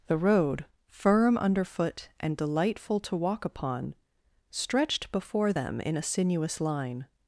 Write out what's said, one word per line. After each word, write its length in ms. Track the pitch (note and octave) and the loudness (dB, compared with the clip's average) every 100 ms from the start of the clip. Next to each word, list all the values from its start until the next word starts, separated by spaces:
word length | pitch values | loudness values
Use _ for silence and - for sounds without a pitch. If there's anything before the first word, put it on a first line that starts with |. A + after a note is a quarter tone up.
| - | 0
The 100 | D#3+ | 2
road, 480 | F#3 G#3 D3 C3+ - _ _ | 4 4 4 -2 -8 _ _
firm 500 | - G3+ G#3+ A#3 A#3 | 0 4 6 6 4
underfoot 720 | F#3+ G3 F3+ - E3 - - _ | 2 2 0 -2 -4 -4 -18 _
and 160 | D#3+ | -4
delightful 640 | D3+ D3+ D3+ G3 G3+ - G#3 | -2 0 0 0 -2 -4 -4
to 140 | - | -2
walk 300 | F3 F3 G#3+ | -2 -2 -2
upon, 500 | F3+ - C3+ B2+ B2+ - _ _ _ _ _ | -6 -4 -4 -4 -6 -10 _ _ _ _ _
stretched 640 | - - B3 D4+ - - | -10 -2 0 0 -4 -4
before 420 | F#3+ - G#3 G#3 | -6 -2 0 0
them 300 | F3+ - A2+ | 0 -2 -4
in 160 | - D#3 | -2 -4
a 60 | |
sinuous 580 | - - F3+ E3+ D#3 - | -2 -2 0 0 -2 -2
line. 480 | D#3 D3 B2+ B2 C3 _ | -2 -2 -6 -8 -12 _